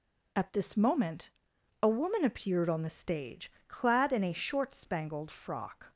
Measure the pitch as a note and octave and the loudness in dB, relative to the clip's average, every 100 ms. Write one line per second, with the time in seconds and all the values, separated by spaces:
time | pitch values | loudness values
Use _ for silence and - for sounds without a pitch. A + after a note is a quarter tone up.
0 | _ _ _ - F#3 G#3 - - A3 E4 | _ _ _ -2 0 0 0 2 4 4
1 | E3+ E3 - _ _ _ _ _ A3 A3 | 0 -4 -14 _ _ _ _ _ 2 4
2 | E4+ G#4+ C4+ - G3 F3 E3+ D#3+ D#3+ - | 0 2 2 0 0 2 2 0 -4 -6
3 | - D#3+ B2+ - - _ _ - A#3+ A#3+ | -4 -4 -6 -12 -16 _ _ 0 2 4
4 | C#4 B3 F#3 E3 - C#4 C4 - - F3 | 4 2 0 -2 -2 -2 -2 -6 -6 -6
5 | D#3 D3+ D3+ - - C#3 G#2 - - | -4 -8 -8 -12 -8 -8 -8 -14 -20